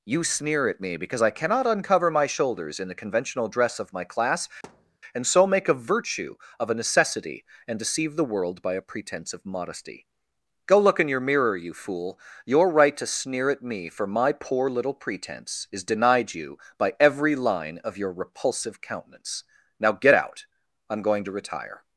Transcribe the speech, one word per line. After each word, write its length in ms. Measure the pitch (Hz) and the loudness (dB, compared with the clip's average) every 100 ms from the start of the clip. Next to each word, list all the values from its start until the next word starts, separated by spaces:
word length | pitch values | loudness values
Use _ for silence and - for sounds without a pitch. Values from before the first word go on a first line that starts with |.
You 200 | - 147 | -2 -2
sneer 440 | 165 - 147 151 120 | -2 -4 -2 0 0
at 140 | - | -2
me 160 | 95 85 | -6 -6
because 240 | 87 123 | -6 2
I 80 | 110 | 2
cannot 380 | - 160 240 254 | 2 -2 0 0
uncover 420 | 208 180 185 170 | -2 2 4 4
my 160 | 156 | 2
shoulders 540 | 143 - 135 98 78 - | 0 0 0 0 -8 -8
in 80 | 92 | -8
the 80 | |
conventional 520 | 90 107 113 135 131 110 | -8 -2 -2 -2 -4 -2
dress 300 | 123 120 - | 2 0 0
of 160 | 101 | -8
my 100 | 92 | -8
class, 460 | 90 - 120 175 - - - _ _ _ - | -6 -2 0 -2 -4 -12 -20 _ _ _ -12
and 100 | 123 | -6
so 220 | 117 180 190 | 2 4 6
make 220 | 190 185 | 4 2
a 40 | |
virtue 640 | 135 117 220 - - 78 - - - | -2 0 -2 -2 -8 -8 -12 -20 -8
of 100 | 113 | -4
a 60 | |
necessity 680 | 113 110 - 156 110 85 64 _ - | -2 2 2 2 -2 -8 -14 _ -20
and 140 | - 110 | -10 -6
deceive 380 | 107 - 160 151 | -4 -4 -4 -2
the 80 | |
world 360 | 139 101 90 90 | -2 0 -2 -4
by 120 | 92 | -4
a 80 | 92 | -4
pretense 520 | - 107 - 87 80 | -6 -14 -10 -12 -10
of 120 | 90 | -12
modesty. 600 | 98 92 85 76 - 55 _ _ _ _ _ _ - | -8 -8 -8 -10 -16 -20 _ _ _ _ _ _ 6
Go 120 | 202 | 8
look 200 | 202 180 | 8 4
in 80 | 156 | 0
your 140 | 131 | 0
mirror, 340 | 131 143 120 | 0 2 2
you 180 | 92 85 | 0 -8
fool! 460 | 78 - 90 90 - - - | -10 -8 -6 -6 -10 -20 -18
Your 240 | - 139 185 | 2 4 6
right 280 | 156 147 147 | 6 6 4
to 100 | 120 | -6
sneer 440 | - 135 127 135 | -6 -6 -2 0
at 120 | 139 | -2
me 240 | 123 104 82 | -4 -8 -8
for 200 | - 98 | -6 -2
my 260 | 110 131 | 2 0
poor 360 | 151 - 131 135 | 0 -2 0 0
little 260 | 120 127 | 0 -4
pretense 760 | 139 - 92 - 62 58 - - | -6 -8 -8 -10 -14 -10 -12 -10
is 120 | 98 | -10
denied 500 | 90 110 120 127 107 | -2 2 4 4 0
you 240 | 82 71 71 - _ | -8 -10 -14 -20 _
by 160 | 98 - | -2 4
every 360 | 147 139 151 | 4 4 -2
line 420 | 139 123 92 78 82 | 0 0 0 -4 -8
of 200 | 110 95 | -8 -4
your 120 | 98 | -6
repulsive 680 | 87 90 - 131 - 113 98 | -4 -10 -2 -2 -2 -8 -10
countenance 600 | - 104 - 90 - - _ _ _ _ | -12 -12 -12 -18 -12 -12 _ _ _ _
Now 140 | 107 | 0
get 220 | 98 135 | 6 6
out. 340 | 110 - - - _ _ _ _ | 6 4 -12 -20 _ _ _ _
I'm 140 | 107 | -2
going 220 | 104 104 | 0 0
to 80 | 95 | -2
retire." 520 | 98 - 78 52 98 _ | -8 -8 -10 -10 -16 _